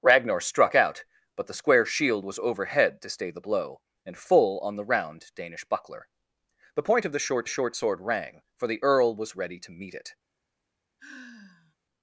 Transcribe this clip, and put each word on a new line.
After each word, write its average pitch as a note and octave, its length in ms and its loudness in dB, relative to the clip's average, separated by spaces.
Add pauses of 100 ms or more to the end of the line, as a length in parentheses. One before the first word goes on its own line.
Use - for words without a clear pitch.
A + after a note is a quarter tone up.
Ragnar A#2+ 360 6
struck - 340 4
out, G2+ 300 2 (320)
but - 120 -8
the G2 60 -14
square B2 320 4
shield A2+ 400 -2
was G2 140 -10
overhead A2 600 0
to F#2+ 80 -14
stay F#2 200 -6
the E2+ 120 -12
blow, F2 400 -4 (240)
and F2+ 120 -14
full A2 440 4
on G#2 140 -6
the G#2 100 -8
round F2 500 -4
Danish E2+ 280 -12
buckler - 440 -6 (680)
the D3 100 -4
point A3+ 200 2
of E3+ 80 -4
the C#3+ 80 -4
short B2 300 -2
short B2 300 -4
sword G2+ 240 -2
rang, F#2+ 420 -6 (140)
for B2+ 100 -6
the A2+ 160 -4
earl C3 320 4
was G#2 220 -8
ready F2+ 240 -6
to - 100 -18
meet F2+ 240 -14
it. - 200 -16 (1900)